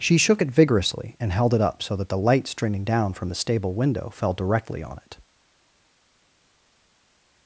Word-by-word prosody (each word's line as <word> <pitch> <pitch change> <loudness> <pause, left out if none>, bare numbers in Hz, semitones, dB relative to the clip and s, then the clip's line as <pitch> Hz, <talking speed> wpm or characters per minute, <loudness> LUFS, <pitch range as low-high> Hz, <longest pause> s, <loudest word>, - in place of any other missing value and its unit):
She 170 -2 +5
shook 210 +7 +5
it - - +1
vigorously 120 - +2
and 115 -4 -3
held 120 +6 +1
it 115 - +4
up 105 - -1
so 105 - -5
that 100 -1 -5
the 95 - -3
light 120 +6 +2
streaming 100 -3 -4
down 115 -3 0
from 90 0 -8
the 90 - -7
stable 105 -5 -2
window 120 +1 -2
fell 90 - -3
directly 110 +5 -3
on - - -13
it. - - -21
115 Hz, 175 wpm, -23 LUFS, 100-120 Hz, -, She